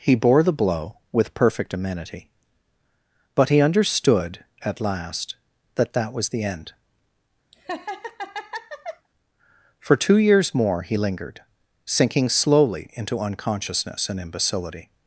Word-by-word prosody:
He 135 - +5
bore 125 +5 +5
the 180 +2 +2
blow 85 - -2
with - - 0
perfect - - +1
amenity; 95 -3 -8 1.1
but 135 -1 +4
he 145 0 +6
understood, 145 - +2 0.2
at 105 +3 -5
last, 95 -5 -5 0.4
that - - 0
that 115 -3 -2
was 115 -4 -2
the 120 -3 -4
end. 95 -6 -7 3.1
For - - +4
two 195 - +4
years 205 -5 +5
more 100 -8 0
he 110 - -4
lingered, 105 -4 -4 0.4
sinking 130 0 +2
slowly 145 +3 +3
into 120 0 -6
unconsciousness 105 0 -3
and 100 -2 -6
imbecility. 90 0 -4
110 Hz, 115 wpm, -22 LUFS, 95-135 Hz, 3.1 s, he